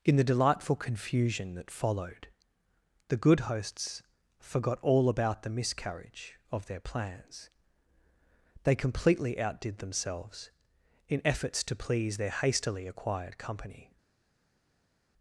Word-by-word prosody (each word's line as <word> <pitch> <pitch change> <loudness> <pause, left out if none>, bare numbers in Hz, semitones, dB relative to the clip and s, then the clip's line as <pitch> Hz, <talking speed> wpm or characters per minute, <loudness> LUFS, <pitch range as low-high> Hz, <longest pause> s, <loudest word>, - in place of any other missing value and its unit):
In 160 - +7
the 135 - +7
delightful 135 +3 +4
confusion 115 -5 -1
that 90 0 -11
followed, 95 -5 -3 0.8
the 135 - +2
good 155 +4 +7
hosts 110 -5 -4 0.4
forgot 125 -1 -2
all 130 -2 +6
about 110 -3 0
the - - -5
miscarriage 115 +1 -5
of 100 - -4
their 100 -3 -8
plans. 100 -1 -9 1.1
They 135 - +6
completely 135 +1 +2
outdid 110 -1 -4
themselves, 95 0 -5 0.6
in - - 0
efforts - - +1
to - - -3
please 110 -4 -1
their 100 -3 -2
hastily 115 -8 +1
acquired 90 -1 -6
company. - - -11
115 Hz, 115 wpm, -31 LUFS, 100-130 Hz, 1.1 s, In